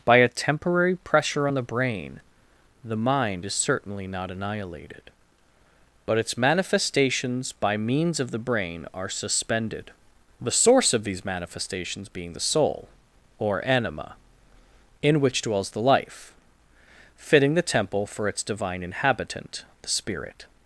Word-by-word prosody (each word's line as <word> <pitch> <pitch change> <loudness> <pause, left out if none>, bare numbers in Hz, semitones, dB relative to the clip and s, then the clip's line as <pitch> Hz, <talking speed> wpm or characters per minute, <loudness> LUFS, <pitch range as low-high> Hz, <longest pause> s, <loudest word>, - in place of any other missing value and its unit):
By 120 0 +8
a 125 0 +9
temporary 175 +8 +1
pressure 150 -4 +1
on 140 0 0
the 130 - -1
brain, 115 - -4 0.6
the 115 -1 -6
mind 110 -6 0
is 100 - -4
certainly 100 -1 -1
not 95 0 -7
annihilated, 100 -1 -9 0.9
but 110 - +1
its 115 - -1
manifestations 135 -5 +1
by 105 +1 0
means 145 +8 0
of 130 - -3
the 115 - -5
brain 100 -8 -3
are - - -8
suspended, 115 -1 -2 0.5
the - - -5
source 245 - +7
of 115 -3 0
these 95 -2 -6
manifestations 90 0 -6
being 85 -2 -12
the - - -13
soul, - - +1 0.5
or 105 0 -2
anima, 115 - -1 0.8
in 150 +1 +4
which 135 -1 +2
dwells 100 -4 -2
the - - -6
life, - - +2 0.9
fitting 140 +1 +5
the 175 - +3
temple 100 - -1
for 105 0 -4
its - - -2
divine 100 -4 -5
inhabitant, 90 +1 -2 0.2
the - - -16
spirit. - - -4
115 Hz, 135 wpm, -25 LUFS, 95-135 Hz, 0.9 s, a